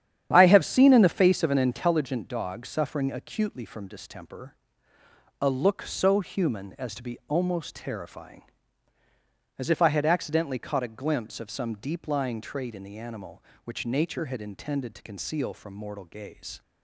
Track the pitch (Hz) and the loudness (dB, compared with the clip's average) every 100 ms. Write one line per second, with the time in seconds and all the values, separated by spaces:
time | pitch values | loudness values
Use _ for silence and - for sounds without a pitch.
0 | _ _ _ 175 185 196 - - 277 254 | _ _ _ 8 10 8 6 6 8 10
1 | 190 - - - 147 139 131 - 175 165 | 8 6 4 4 2 2 0 0 0 0
2 | 135 127 - 120 92 98 120 - 151 147 | 0 -6 -4 -6 -6 -8 -6 -4 -2 -2
3 | 135 127 - - 214 131 113 110 98 98 | -2 -4 -8 -2 -2 -4 -10 -10 -12 -14
4 | - 98 82 92 135 _ _ _ _ _ | -14 -16 -14 -14 -16 _ _ _ _ _
5 | _ _ _ _ 143 131 170 - - - | _ _ _ _ 0 4 2 0 -10 0
6 | 190 196 180 - 170 107 98 - 123 - | 2 2 0 -2 0 -2 -8 -8 -8 -8
7 | 123 - _ 160 180 175 - - - 107 | -10 -12 _ -2 0 -4 -6 -12 -8 -8
8 | 85 85 80 - _ _ _ _ _ _ | -8 -14 -16 -20 _ _ _ _ _ _
9 | _ _ _ _ _ - 131 160 160 151 | _ _ _ _ _ -8 -2 4 4 4
10 | 147 175 - 156 156 127 - 143 120 110 | 2 0 0 -2 -2 -6 -2 -4 -4 -6
11 | 139 143 107 - 107 - 117 104 143 170 | -2 -2 -4 -10 -10 -6 -6 -6 -6 -6
12 | - 143 131 113 - 143 127 107 101 104 | -2 -2 -2 -4 -6 -8 -8 -8 -12 -10
13 | 117 113 90 87 _ _ - - 120 135 | -10 -10 -12 -16 _ _ -12 -6 -2 0
14 | 165 - 147 123 104 98 - 143 123 - | 0 -4 -6 -6 -8 -10 -4 -4 -4 -12
15 | - 98 - 156 117 92 101 98 107 104 | -14 -12 -6 -4 -4 -6 -14 -10 -10 -10
16 | 85 107 101 - - - _ _ | -12 -14 -14 -14 -16 -16 _ _